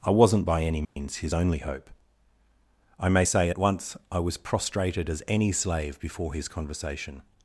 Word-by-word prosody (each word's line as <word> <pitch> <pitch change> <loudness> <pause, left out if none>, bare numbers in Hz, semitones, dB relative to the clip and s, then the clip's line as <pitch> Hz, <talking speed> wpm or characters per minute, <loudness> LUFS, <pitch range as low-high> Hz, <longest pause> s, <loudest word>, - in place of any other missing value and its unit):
I - - -1
wasn't 110 -2 +7
by 80 -2 +2
any 80 -1 -1
means 70 -2 -7
his - - -3
only 85 -1 +2
hope. 70 - -8 1.1
I 90 - +1
may 95 -1 +6
say 90 -1 +4
at 90 - -1
once 100 -2 +1 0.2
I 90 - 0
was 85 0 -1
prostrated 90 -2 -2
as 80 -1 -4
any 105 -2 +2
slave 80 -6 -1
before - - -6
his - - -5
conversation. 75 -2 -7
85 Hz, 175 wpm, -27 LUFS, 80-95 Hz, 1.1 s, wasn't